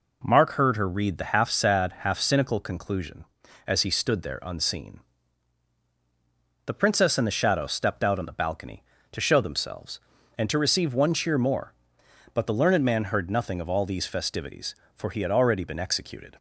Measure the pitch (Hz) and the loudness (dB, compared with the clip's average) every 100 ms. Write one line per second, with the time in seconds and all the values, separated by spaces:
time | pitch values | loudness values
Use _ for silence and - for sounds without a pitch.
0 | _ _ - 127 156 - 135 107 98 92 | _ _ 4 6 6 2 2 2 -2 0
1 | 104 80 - 107 113 - 107 98 92 - | -2 -2 0 2 2 2 2 2 0 -2
2 | 98 92 - 139 131 107 - 87 - 98 | -4 -2 2 2 2 -2 -4 -8 -4 -4
3 | 80 - - _ _ - - 98 98 - | -4 -12 -20 _ _ -14 -2 -2 0 -2
4 | - 104 71 65 85 85 - 82 50 - | 0 -2 -4 -8 -8 -4 -4 -4 -10 -18
5 | _ _ _ _ _ _ _ _ _ _ | _ _ _ _ _ _ _ _ _ _
6 | _ _ _ _ _ _ - - 208 208 | _ _ _ _ _ _ -8 0 2 4
7 | 180 - 110 - 110 90 69 - 110 - | 2 4 0 2 2 2 -2 -2 -2 0
8 | 101 95 85 - 82 80 62 53 _ _ | 0 0 -4 -4 -4 -4 -12 -16 _ _
9 | _ - - 147 92 71 - 50 - - | _ -6 2 2 2 -6 -8 -10 -14 -18
10 | _ _ _ - 110 151 147 - 165 123 | _ _ _ -4 0 0 2 2 2 2
11 | 151 165 170 147 123 135 - _ _ _ | 2 2 2 2 2 0 -6 _ _ _
12 | _ - - - 113 107 165 185 127 113 | _ -20 -4 -2 0 2 4 4 4 2
13 | 98 104 87 113 - 90 82 95 98 92 | 0 -2 0 -2 -2 -6 0 0 0 -4
14 | - 90 - 95 67 50 - - _ _ | -4 -4 -4 -6 -8 -10 -12 -14 _ _
15 | 101 107 90 107 123 98 87 78 92 - | -6 -4 0 4 4 2 -2 -6 -4 -6
16 | - - - - | -6 -16 -16 -20